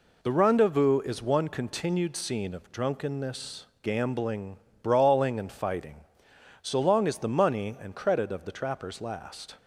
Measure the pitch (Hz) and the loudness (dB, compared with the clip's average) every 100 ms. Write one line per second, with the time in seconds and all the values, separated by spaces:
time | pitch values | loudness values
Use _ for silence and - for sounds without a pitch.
0 | _ _ 123 139 208 233 208 143 139 135 | _ _ -2 4 4 6 4 6 4 4
1 | - 113 117 147 156 - 120 - 175 180 | 0 -6 0 0 0 -4 -6 -4 -2 0
2 | 170 143 - 120 95 90 - - 127 139 | -2 -4 -6 -4 -4 -8 -10 -4 -2 -2
3 | 147 139 131 123 - - - _ 107 107 | -6 -4 -6 -8 -12 -14 -20 _ -2 0
4 | 123 120 113 107 98 92 _ _ 113 123 | 0 -2 -2 -4 -8 -14 _ _ 2 6
5 | 139 135 135 117 98 - 101 92 78 73 | 6 6 2 -2 -6 -6 -4 -4 -8 -18
6 | - _ _ _ - - - 135 147 214 | -20 _ _ _ -20 -16 -2 0 4 4
7 | 190 123 110 135 190 113 101 123 107 - | 2 -2 -2 2 2 2 -6 -8 -14 -4
8 | - 165 101 92 87 - 135 131 92 - | 0 0 -2 -6 -10 -8 -8 -6 -10 -10
9 | 113 101 - - - - | -10 -10 -12 -16 -18 -18